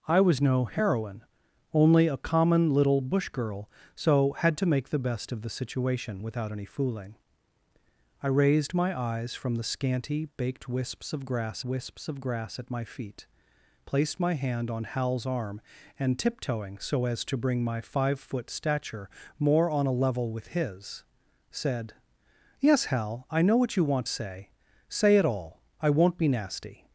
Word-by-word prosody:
I 165 +4 +6
was 175 -8 +5
no 130 -3 +4
heroine, 115 - -1 0.5
only 165 +1 +7
a 140 -4 -1
common 165 0 +4
little 140 -1 +4
bush 180 +9 -1
girl, 105 -5 -6 0.2
so 140 -3 +4
had 165 -2 +3
to 195 - 0
make 140 -6 +1
the 150 - 0
best 125 -3 -4
of 115 -3 -6
the 115 - -5
situation 125 -3 -4
without 110 -1 -5
any 105 -1 -7
fooling. 110 -3 -5 1.1
I - - -1
raised 145 +3 +4
my 180 +1 +1
eyes 120 -1 -3
from 125 -3 -3
the 115 - -3
scanty 140 +6 -2
baked 130 0 -5
wisps 125 +1 -5
of 140 -4 -5
grass 120 -2 -4
wisps 130 0 -6
of 140 -4 -6
grass 120 -2 -5
at 125 0 -11
my 120 -1 -4
feet, 110 -3 -12 0.6
placed 145 +5 0
my 175 -1 +1
hand 120 -4 -3
on 115 -1 -4
Hal's 125 +2 -2
arm, 115 -5 -4 0.4
and 130 -2 +1
tiptoeing 115 - -3
so 125 +4 -1
as 120 -1 -2
to 135 - -2
bring 125 -1 0
my 115 -1 -2
five 135 +4 -1
foot 130 -4 -7
stature 130 -10 -3 0.3
more 155 +3 +4
on 145 -2 +1
a 130 - +1
level 125 -2 0
with 110 -1 -9
his, 105 - -5 0.5
said: 120 -6 -4 0.7
"Yes, 290 -1 +6
Hal, 120 -1 -3
I 160 +1 +3
know 205 +7 +6
what 245 -3 +2
you 180 - +4
want 135 -5 0
say. 100 -5 -5 0.4
Say 205 0 +6
it 200 - +5
all. 90 -8 -3 0.2
I 150 -2 +3
won't 170 +4 +4
be 165 - +2
nasty." 110 -9 -4
130 Hz, 170 wpm, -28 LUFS, 115-150 Hz, 1.1 s, only